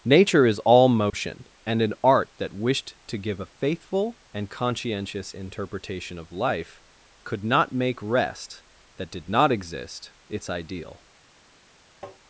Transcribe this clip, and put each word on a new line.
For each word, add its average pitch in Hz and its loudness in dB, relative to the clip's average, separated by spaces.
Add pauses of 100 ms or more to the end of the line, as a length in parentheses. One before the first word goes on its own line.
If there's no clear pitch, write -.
Nature 147 6
is 107 2
all 127 8
motion - 0 (160)
and 113 -2
an 107 2 (100)
art 123 4
that 92 -6
wished 113 -4 (100)
to - -8
give 101 -6
a 95 -8
faithful! 190 -4 (160)
and 104 -6
conscientious 107 -6
interpretation 95 -10
of 80 -14
life 95 -6 (420)
could 101 -8
not 131 0
make 127 -2
rest, 107 -4 (340)
that 90 -10
did 90 -12
not 135 2
exist, 82 -8 (160)
its - -10
ideal. 87 -10 (1300)